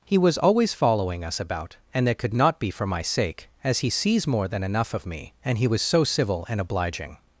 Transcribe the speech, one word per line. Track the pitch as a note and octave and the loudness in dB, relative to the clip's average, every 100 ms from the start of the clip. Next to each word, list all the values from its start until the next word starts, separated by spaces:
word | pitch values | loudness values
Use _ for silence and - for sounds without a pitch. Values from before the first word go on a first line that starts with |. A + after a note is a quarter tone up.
He | _ G3 | _ 4
was | F3+ D3+ | 4 4
always | F3 A3 A#3 | 4 4 2
following | - B2+ A2 F#2 F2 | 2 2 2 0 -4
us | E2 - | -6 -6
about, | E2 E2+ D#2+ - _ | -6 -6 -8 -16 _
and | C3 B2 | 0 0
that | A#2 | 0
could | A2+ | -2
not | A#2 D3 E3 | 2 2 2
be | G#2 | -6
for | - | -4
my | G2 F2+ | -4 -2
sake, | E2 - F#2+ - - _ | -2 -2 -2 -4 -20 _
as | C3+ B2 | -2 0
he | B2 | 0
sees | - G3+ A3+ D#3+ | 0 0 0 0
more | A#2 F#2+ | 0 0
than | G2+ | -2
enough | F#2+ G#2+ A2+ | -2 -2 -2
of | G#2+ | -4
me, | F#2 D#2+ - _ | -6 -10 -12 _
and | C3+ A2 | -4 0
he | B2 | 2
was | A2 | 2
so | - E3+ | 2 2
civil | D3 - G#2+ F2 F2 | 2 0 0 -2 -2
and | G#2+ | -4
obliging. | F2+ F#2+ F2 E2 D2 D2 _ _ | -2 -2 -2 -4 -12 -14 _ _